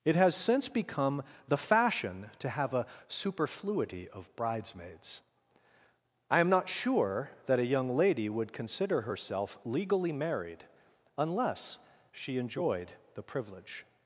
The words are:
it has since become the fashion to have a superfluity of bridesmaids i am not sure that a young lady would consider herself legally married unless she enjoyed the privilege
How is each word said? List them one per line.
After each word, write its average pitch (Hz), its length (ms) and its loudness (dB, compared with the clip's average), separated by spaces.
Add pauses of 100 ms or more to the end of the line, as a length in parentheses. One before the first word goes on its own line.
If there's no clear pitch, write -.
it 156 120 4
has 180 200 8
since 262 320 2
become 139 560 0 (240)
the 143 100 4
fashion 113 800 2
to 139 100 -2
have 131 240 -2
a 123 140 0 (200)
superfluity 151 1000 -4
of - 260 -16
bridesmaids 104 880 -6 (1080)
i 147 100 6
am 170 100 6
not 185 200 4
sure 131 600 0 (140)
that 127 140 4
a 123 60 4
young 127 300 2
lady 135 340 2
would 110 240 -4
consider 160 480 -2
herself 101 640 -4
legally 180 480 0
married 131 540 -4 (520)
unless 165 600 -2 (340)
she - 260 -6
enjoyed 123 560 -2 (200)
the - 80 -10
privilege 104 640 -8 (200)